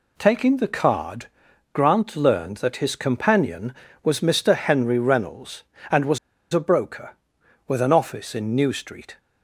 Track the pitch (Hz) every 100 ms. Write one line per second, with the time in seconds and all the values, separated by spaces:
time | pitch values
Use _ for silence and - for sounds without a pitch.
0 | _ _ 202 233 254 269 233 - 147 95
1 | 80 110 - _ _ _ _ - 143 202
2 | 214 151 143 95 85 104 127 - 135 -
3 | 139 123 - 214 143 85 113 - - _
4 | 156 143 170 160 - 180 - 143 120 123
5 | 123 131 87 76 131 - _ _ - 151
6 | 139 147 _ _ _ 170 - 170 101 -
7 | - _ _ _ _ _ - 127 127 165
8 | - 113 - 117 107 123 139 - - -
9 | - - _ _